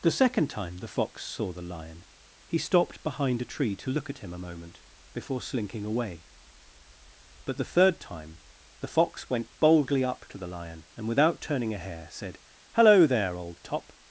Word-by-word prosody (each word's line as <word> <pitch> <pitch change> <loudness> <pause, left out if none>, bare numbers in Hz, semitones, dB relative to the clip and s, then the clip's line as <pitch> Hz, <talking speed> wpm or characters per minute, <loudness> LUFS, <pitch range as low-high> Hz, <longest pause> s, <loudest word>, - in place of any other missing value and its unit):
The 170 - +5
second 245 - +3
time 90 -4 -7
the - - -9
Fox - - -3
saw 90 - -5
the 90 - -11
Lion 85 0 -11 0.4
he 165 - 0
stopped 175 +1 +1
behind 130 -4 -1
a 125 - -4
tree 120 -8 -2
to 130 - -5
look 150 +1 -3
at 140 - -6
him 90 -7 -11
a 90 - -10
moment 85 -1 -12 0.3
before 130 -2 -5
slinking 105 -3 -5
away. 105 -7 -4 1.2
But 135 -1 -4
the 135 - -1
third 180 +5 +4
time, 80 -2 -13 0.4
the - - -7
Fox - - 0
went 120 -2 -2
boldly 150 -4 +5
up 125 0 -3
to - - -13
the 90 - -8
Lion 85 -3 -11
and, 110 -1 -6
without 145 +8 +4
turning 125 -7 -2
a 105 - -5
hair, 85 -2 -10
said, - - -10 0.3
"Hello, 210 -6 +9
there, 105 - +1
old 85 -1 -11
top." - - -6
115 Hz, 185 wpm, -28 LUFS, 90-145 Hz, 1.2 s, Hello